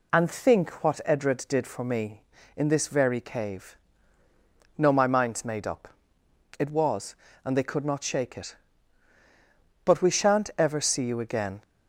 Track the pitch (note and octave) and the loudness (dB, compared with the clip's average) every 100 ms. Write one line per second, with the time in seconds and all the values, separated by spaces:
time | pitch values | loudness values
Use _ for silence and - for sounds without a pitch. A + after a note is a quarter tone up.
0 | _ E3 E3+ - - A3+ D#3+ - D#3+ - | _ 2 2 0 4 4 2 -2 -2 -2
1 | - D3 C#3 B2 - C3+ B2 - B2 A#2 | -2 0 0 -2 0 -2 -2 -8 -4 -4
2 | G#2+ - _ _ - - D3 D3+ - C#3+ | -4 -10 _ _ -20 -2 0 2 2 2
3 | C3 B2 - B2 G#2 F#2+ - - _ _ | 2 0 -6 -6 -6 -8 -14 -20 _ _
4 | _ _ _ _ _ _ _ - D3+ C#3 | _ _ _ _ _ _ _ 2 4 4
5 | B2+ C3 B2 G#2+ A#2+ A2 G2 E2 - _ | 4 2 0 -4 -6 -6 -6 -10 -14 _
6 | _ _ _ _ _ - C#3+ D3+ D3+ G2+ | _ _ _ _ _ -6 -4 0 0 -2
7 | - - - _ C3 C3 C3 D3+ C#3+ C#3+ | -8 -20 -20 _ -2 -2 -2 -4 -4 -4
8 | - D3 A#2+ - - - _ _ _ _ | -4 -4 -6 -10 -16 -20 _ _ _ _
9 | _ _ _ _ _ _ _ _ - E3+ | _ _ _ _ _ _ _ _ 2 4
10 | F3+ - G#3 G#3 G#3 - D#3 D3 - - | 4 4 4 2 0 0 0 0 -2 -2
11 | A#2+ A#2 A2+ A#2 G2+ G2 _ _ | -2 -4 -4 -4 -4 -8 _ _